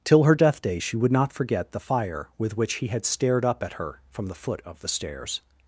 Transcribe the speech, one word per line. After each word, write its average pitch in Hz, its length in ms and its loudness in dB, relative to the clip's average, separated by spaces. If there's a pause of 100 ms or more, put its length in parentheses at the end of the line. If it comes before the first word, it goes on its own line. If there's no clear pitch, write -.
Till 156 200 6
her 156 120 6
death 151 260 4
day 90 180 -4
she - 180 -6
would 123 140 2
not 131 200 2
forget 113 400 -4
the 104 80 -6
fire 101 600 -4
with 104 200 -4
which 113 180 -2
he 127 120 -6
had 110 180 -4
stared 127 400 0
up 123 180 0
at - 100 -8
her 78 280 -10 (100)
from 101 160 -8
the 92 80 -8
foot - 300 -8
of 85 140 -16
the - 80 -10
stairs. 71 540 -6 (260)